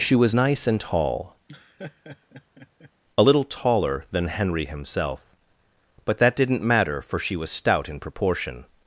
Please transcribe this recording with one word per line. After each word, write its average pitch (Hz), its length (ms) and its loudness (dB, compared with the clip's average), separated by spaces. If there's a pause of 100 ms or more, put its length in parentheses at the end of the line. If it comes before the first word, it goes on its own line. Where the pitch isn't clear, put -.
She - 140 2
was 117 200 4
nice 131 360 2
and 110 100 2
tall, 78 560 -2 (1800)
a 107 40 6
little 139 220 6
taller 92 680 -2
than 87 160 -2
Henry 85 380 -2
himself, 73 680 -6 (680)
but 107 140 -2
that 123 180 4
didn't 127 260 0
matter 98 400 0
for - 160 -6
she - 160 -4
was 80 160 -4
stout 85 380 0
in 73 100 -10
proportion. 76 640 -4 (220)